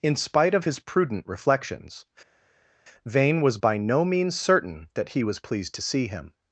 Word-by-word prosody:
In 150 -1 +2
spite 155 - +2
of 190 -3 +1
his 150 -4 -2
prudent 140 - -2
reflections, - - -2 1.0
Vane 140 +6 +3
was 135 -7 +2
by 110 +1 +2
no 120 +10 +2
means 180 -1 0
certain 90 - +1
that - - -4
he 130 - -1
was 105 -1 -4
pleased 100 -5 -6
to - - -7
see 135 -3 -1
him. - - -12
140 Hz, 175 wpm, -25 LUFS, 110-170 Hz, 1.0 s, Vane